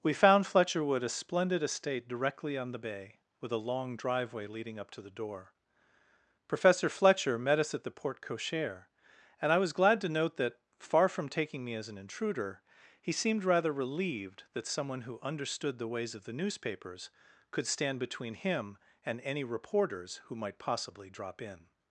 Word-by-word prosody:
We 155 - +4
found 195 +4 +9
Fletcherwood 160 -8 +4
a 120 - -1
splendid 180 +7 0
estate 135 -4 -2
directly 135 +4 -2
on 125 -1 -5
the 125 - -8
bay, 110 -2 -9 0.2
with 125 - -9
a 115 -1 -2
long 125 0 -3
driveway 120 -3 -2
leading 110 0 -9
up 100 - -10
to - - -12
the 100 - -16
door. 100 -3 -9 0.9
Professor 185 -1 +6
Fletcher 190 - +6
met 140 +6 +4
us 155 - +1
at - - -7
the - - -6
porte - - -6
cochere, - - -4 0.5
and 150 - +3
I 165 - +7
was 185 -5 +1
glad 205 +4 +6
to 185 - -1
note 160 +1 0
that, 120 0 -1 0.2
far 160 +4 +6
from 150 -6 -5
taking 155 -2 -3
me 120 -2 -5
as 110 0 -7
an 105 -3 -12
intruder, 100 - -5 0.4
he - - -3
seemed 220 +5 +1
rather 170 -3 +4
relieved 135 - -4
that - - -6
someone 135 -4 -3
who 120 -2 -11
understood 140 -1 -3
the 115 -2 -5
ways 115 -1 -4
of 105 - -14
the 115 - -9
newspapers 130 - -6 0.4
could - - -2
stand 135 -4 0
between 125 -2 -6
him 115 - -3 0.3
and 115 - -4
any 140 +2 -3
reporters 120 - -2
who 125 - -10
might 105 -3 -7
possibly 100 -2 -5
drop 95 +3 -10
in. 95 -6 -13
130 Hz, 180 wpm, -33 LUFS, 115-160 Hz, 0.9 s, found